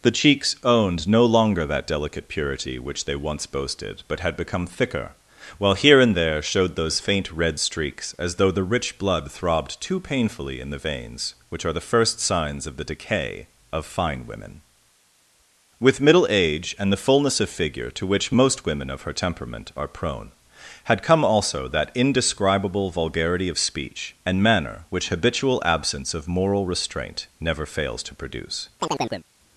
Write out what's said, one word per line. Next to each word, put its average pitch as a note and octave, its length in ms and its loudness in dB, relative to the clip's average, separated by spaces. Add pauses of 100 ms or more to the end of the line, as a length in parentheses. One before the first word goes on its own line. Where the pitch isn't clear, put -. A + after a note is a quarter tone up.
The A#2+ 80 6
cheeks - 520 4
owned G2 440 2
no A2+ 180 6
longer A2 420 4
that C#2+ 180 -2
delicate D2+ 420 -4
purity C#2 520 -6
which C2+ 260 -8
they C#2+ 100 -4
once D2 300 -6
boasted, - 640 -8
but E2 140 -6
had E2+ 140 -2
become F2+ 300 -4
thicker, E2 460 -4 (480)
while G2 160 4
here C#3+ 240 8
and A#2 160 6
there D#2+ 260 2
showed F#2 340 0
those D#2+ 240 -2
faint G2 320 -2
red E2 280 -2
streaks - 600 -6
as E2+ 180 -4
though F#2+ 160 4
the F#2+ 120 -2
rich G2+ 340 -2
blood E2+ 320 0
throbbed D#2+ 520 -2
too - 180 -4
painfully D2+ 600 -4
in C2+ 80 -10
the C#2+ 80 -6
veins B1 580 -6 (140)
which - 160 -8
are E2 80 -2
the E2 80 -4
first - 400 2
signs D2 460 -2
of C2 100 -12
the - 80 -6
decay C2 640 -6 (260)
of D#2 120 -4
"fine" D2 400 -4
women. G#1 360 -14 (1200)
With C3 200 6
middle D#3 280 8
age E2+ 500 2
and G2+ 140 2
the - 100 0
fullness C#3 380 4
of G2+ 80 0
figure C2 420 -4
to - 160 -6
which G2 240 0
most B2+ 340 2
women C#2+ 240 -4
of C2+ 120 -10
her D2 120 -8
temperament A#1+ 640 -8
are C#2+ 120 -6
prone, B1 440 -10 (540)
had A2+ 180 2
come D#3+ 220 4
also F#2+ 420 2
that D2+ 260 -2
indescribable G2+ 960 2
vulgarity E2+ 600 0
of D#2 100 -4
speech - 560 -6 (100)
and F#2 160 2
manner F2 480 2
which F2+ 200 -4
habitual B2 560 2
absence D2+ 480 -2
of D#2 140 -6
moral G2 380 0
restraint C#2 640 -6 (140)
never D#2 240 -2
fails C2+ 380 -6
to - 120 -12
produce. - 540 -10 (880)